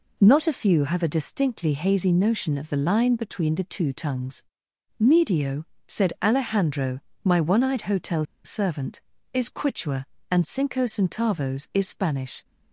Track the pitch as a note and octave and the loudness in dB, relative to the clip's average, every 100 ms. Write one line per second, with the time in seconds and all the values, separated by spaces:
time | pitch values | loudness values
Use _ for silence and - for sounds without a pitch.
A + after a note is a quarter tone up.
0 | _ _ G3+ D4 D#4+ C4+ G#3 E3 C#3+ E3+ | _ _ 6 6 2 0 2 2 2 0
1 | E3 D#3+ - - C4+ - D#3+ C#3+ F#3 G3 | 0 -2 -4 -2 -2 -2 -2 0 0 0
2 | F#3 F3 G#3 A3+ - C#3+ D#3 C#3+ D3+ G#3+ | 2 2 2 0 -2 -4 -2 -2 0 2
3 | B3 A#3+ A3 - D#3 D#3 F3+ - D3+ - | 2 0 -4 -2 -2 -2 -4 -2 -2 -2
4 | D3+ C3 C3 - _ _ _ _ _ _ | -4 -4 -6 -8 _ _ _ _ _ _
5 | A3+ E4 D#4 E3 C#3 C#3 - - _ - | 4 4 4 0 0 -4 -8 -20 _ -2
6 | F#3 - G3+ B3+ A#3+ G#3+ E3 C#3 C3 B2+ | -2 0 0 0 0 0 0 0 -2 -4
7 | _ - F#3 F3 D#3 G#3 C4 C4+ F#3 G3 | _ -4 0 2 2 2 2 -2 -2 -4
8 | - E3 D#3 _ - - F#3+ D3+ C3 - | 0 -2 -2 _ -8 -2 -2 -2 -8 -10
9 | _ _ _ C4 A#3+ - C#4+ - D3+ C3+ | _ _ _ -4 -4 -2 -4 -4 -4 -4
10 | - - - F3 E3+ - C#4 C4 B3 - | -6 -20 -2 0 0 0 -2 0 -2 0
11 | F#3 - A#3 F3 C3+ C3+ - G3 F#3+ - | -2 0 -2 -2 -4 -4 -4 -2 -2 -2
12 | F3 C#3 B2+ - _ _ _ | -2 -2 -6 -10 _ _ _